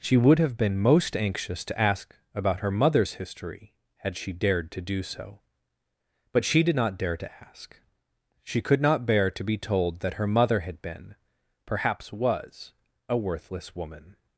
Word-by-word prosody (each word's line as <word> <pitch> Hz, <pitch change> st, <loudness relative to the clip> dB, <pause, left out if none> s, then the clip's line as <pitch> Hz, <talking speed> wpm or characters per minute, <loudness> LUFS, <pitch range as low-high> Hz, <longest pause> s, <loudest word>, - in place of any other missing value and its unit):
She 130 Hz, -, +4 dB
would 140 Hz, +7 st, +8 dB
have 150 Hz, -8 st, +1 dB
been 100 Hz, -4 st, 0 dB
most 145 Hz, -, +5 dB
anxious 95 Hz, -4 st, -3 dB
to -, -, -7 dB
ask 100 Hz, -3 st, 0 dB, 0.2 s
about 100 Hz, -2 st, -1 dB
her 100 Hz, -2 st, -1 dB
mother's 145 Hz, +10 st, +3 dB
history -, -, -12 dB, 0.2 s
had 95 Hz, -2 st, -6 dB
she 95 Hz, -, -6 dB
dared 90 Hz, -3 st, 0 dB
to 95 Hz, -, -8 dB
do 95 Hz, +1 st, -4 dB
so; -, -, -11 dB, 0.9 s
but -, -, +3 dB
she 160 Hz, +1 st, +5 dB
did 170 Hz, -1 st, +2 dB
not 115 Hz, -8 st, 0 dB
dare 85 Hz, -3 st, -3 dB
to -, -, -10 dB
ask; -, -, -19 dB, 0.6 s
she 120 Hz, -, -3 dB
could 140 Hz, +3 st, +3 dB
not 145 Hz, -3 st, +3 dB
bear 105 Hz, -5 st, +3 dB
to -, -, -8 dB
be 110 Hz, +2 st, -1 dB
told 95 Hz, -5 st, -1 dB
that 95 Hz, 0 st, -3 dB
her 105 Hz, -, -3 dB
mother 115 Hz, 0 st, +3 dB
had 90 Hz, -1 st, -11 dB
been, -, -, -12 dB, 0.5 s
perhaps -, -, -3 dB
was, -, -, -3 dB, 0.4 s
a 120 Hz, -, +1 dB
worthless 95 Hz, -8 st, -6 dB
woman. 80 Hz, +2 st, -12 dB
100 Hz, 175 wpm, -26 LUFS, 95-120 Hz, 0.9 s, would